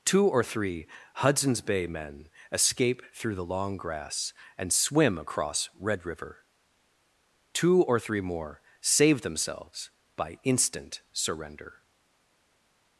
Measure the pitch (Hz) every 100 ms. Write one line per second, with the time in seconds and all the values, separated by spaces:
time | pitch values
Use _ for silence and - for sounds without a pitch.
0 | - 196 196 131 110 113 98 85 76 -
1 | - - 131 139 135 117 - 98 85 82
2 | 76 71 78 - - 113 - - 123 127
3 | - - 117 95 87 92 98 98 85 76
4 | 71 - - - - - 92 - - 147
5 | 143 85 - - 76 - - _ 98 101
6 | 85 80 - - _ _ _ _ _ _
7 | _ _ _ _ _ - 170 180 139 120
8 | - 104 92 85 76 73 _ _ - -
9 | 147 135 90 78 - - - - - _
10 | _ - 80 - 131 123 - - 69 -
11 | _ - - 80 76 73 76 - _ _
12 | _ _ _ _ _ _ _ _ _